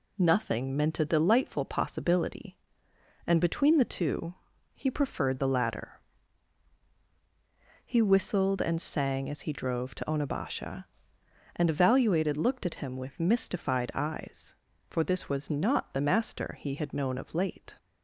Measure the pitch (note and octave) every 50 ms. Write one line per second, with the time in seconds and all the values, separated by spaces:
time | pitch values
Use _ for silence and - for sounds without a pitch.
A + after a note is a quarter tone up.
0 | _ _ _ - F3+ E3 E3 G#3 - - B2+ A#2 C3 C3+ C3+ C#3+ D3 D#3+ - -
1 | D#3 D3 E3 D3+ D#3+ F3+ A3 C4 B3 - - - C3+ - - - - - - -
2 | - E3+ F3 F#3 E3 - - G1+ - - - _ _ _ _ _ _ _ _ _
3 | _ _ _ _ - - E3+ E3 E3+ E3+ - - C#4 D4 E4 D#4 A#3+ - - -
4 | F3 C#3+ F#2+ B1+ - E3+ F3+ _ _ _ _ _ _ _ _ - - C4 C4 -
5 | - - - - D3 C3 C3+ C3 C3+ C3+ C3+ B2+ A#2+ A2+ - - - - - -
6 | _ _ _ _ _ _ _ _ _ _ _ _ _ _ _ _ _ _ _ _
7 | _ _ _ _ _ _ _ _ _ _ _ _ _ _ - _ _ _ - A#3
8 | A3+ G3 F#3+ G3 - - - G3 F#3+ G3 G3 F#3+ - - E3+ E3 - - - D3+
9 | C#3 C#3 C3+ C3+ C3+ C#3 C#3+ - - E3 C#3+ - - B2+ B2 B2 B2+ C3 - -
10 | - - D#3 D3+ D3 C3+ C3 - - - - - - - - F#3+ F#3+ _ _ _
11 | _ _ _ _ _ _ _ _ _ - _ - F3 D#3+ D3+ D#3 F3+ F#3+ B3 C4+
12 | B3 A3 F3+ D#3 D#3+ D3+ C#3+ C#3+ E3+ B3 C4 - - F3+ - - D3+ C3 B2+ C3
13 | C3 C3 - - E3 F3+ A3+ A#3+ - - - - - - C3 B2+ B2 - - -
14 | D3 D#3 D#3 - - - - - - - - _ _ _ _ _ _ _ - E3
15 | D#3+ D3+ F#3 F3 - - C#3 C#3 - - D3+ C#3+ E3 A3+ C#4+ - - _ - C3+
16 | C#3+ C#3+ E3 A3 A3+ - - - - - - - - C#3+ C3+ - - C#3 - C#3+
17 | C#3 C3 B2+ C3 - - - D#3+ G3 F#3 - - _ - - _ _ _ _ _